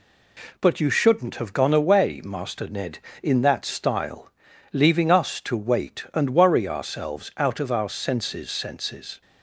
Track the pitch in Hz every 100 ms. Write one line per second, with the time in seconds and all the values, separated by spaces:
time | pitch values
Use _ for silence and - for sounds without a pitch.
0 | _ _ _ - - _ 185 - 147 -
1 | 226 226 120 - 110 - 135 151 151 196
2 | 123 71 98 95 90 - 104 101 90 -
3 | - - 160 131 135 131 - - 139 107
4 | 76 78 - _ _ - _ 131 156 160
5 | 160 180 - - - 113 107 120 71 -
6 | - 160 139 135 185 147 92 76 - -
7 | 78 76 - - 143 123 131 117 104 -
8 | - 123 - 87 76 - - 73 - 71
9 | - - _ _